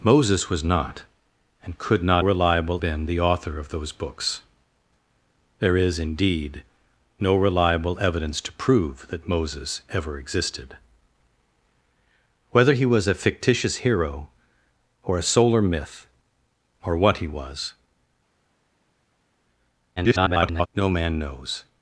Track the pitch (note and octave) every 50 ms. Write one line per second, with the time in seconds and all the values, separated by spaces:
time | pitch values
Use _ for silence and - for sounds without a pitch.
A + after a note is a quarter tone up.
0 | - G#2+ B2 D3+ C3+ G2 G2 F2+ - - F#2+ E2 D2 E2+ F2+ E2+ C#2+ - - -
1 | - _ _ _ _ _ _ _ _ _ _ _ - F#2 F2 _ - - A2 F#2
2 | E2+ F2+ F2+ F2 F2+ G2 G2 F2+ F2+ F2 E2+ E2+ E2 E2 F2 F2+ F2 E2+ D#2 D#2
3 | D#2+ D#2 F2 E2+ F2 F2 F2 E2+ - E2+ D2+ D#2 D#2 - - E2 D#2 F2+ - _
4 | E2 D2+ - - - - - - _ _ _ _ _ _ _ _ _ _ _ _
5 | _ _ _ _ _ _ _ _ _ _ _ _ A2 F#2+ F2+ F#2 F#2 F2+ E2+ E2
6 | D#2+ D#2+ D#2+ D#2+ G2 G2 F2+ D#2+ D2 D2 D2+ D2+ - _ _ _ _ _ _ _
7 | _ _ _ _ G2+ F#2+ F#2+ F#2+ F#2+ G2+ F2+ F2+ F2 E2+ E2+ E2 E2 F2 F2 F#2
8 | G2+ F#2 E2 E2 D#2 D2+ D2 - - - - - - - C3 A2+ E2+ D2 C#2 -
9 | - - - D#2+ - F2+ F2+ E2 D#2+ D2+ D#2 C#2+ C2+ C#2 - - _ _ - F#2+
10 | D#2 D#2 D2 C#2 C2+ - - F#2 E2+ - - - C2 - - - _ _ _ _
11 | _ _ _ _ _ _ _ _ _ _ _ _ _ _ _ _ _ _ _ _
12 | _ _ _ _ _ _ _ _ _ _ - A#2+ B2 C#3 C#3+ B2 C3+ B2 A#2+ A2
13 | F#2+ G2+ F#2 - - G#2+ - - - B2+ B2 - - G#2+ - - - B2+ A#2 F2+
14 | E2 D2 C#2+ D2 D2+ - _ _ _ _ _ _ _ _ _ _ _ _ _ _
15 | _ - F#2 F2 E2 - - A#2+ A#2 A#2+ A#2 A2+ G#2 F#2 E2+ D#2 C#2+ - - -
16 | - _ _ _ _ _ _ _ _ _ _ _ _ _ _ _ - F#2 E2 E2+
17 | F#2+ G#2 F2+ - F2+ D#2 D2 D2 C2+ C2+ C#2 - - - - _ _ _ _ _
18 | _ _ _ _ _ _ _ _ _ _ _ _ _ _ _ _ _ _ _ _
19 | _ _ _ _ _ _ _ _ _ _ _ _ _ _ _ _ _ _ _ F2+
20 | F2 A2 - - F#2 F2+ F2+ E2+ E2+ E2+ E2+ E2 E2+ _ _ G#2 G2 G2 F#2 E2+
21 | E2 E2 D#2+ D#2 D2+ C#2+ C2+ C2 C2 - - - - _ _ _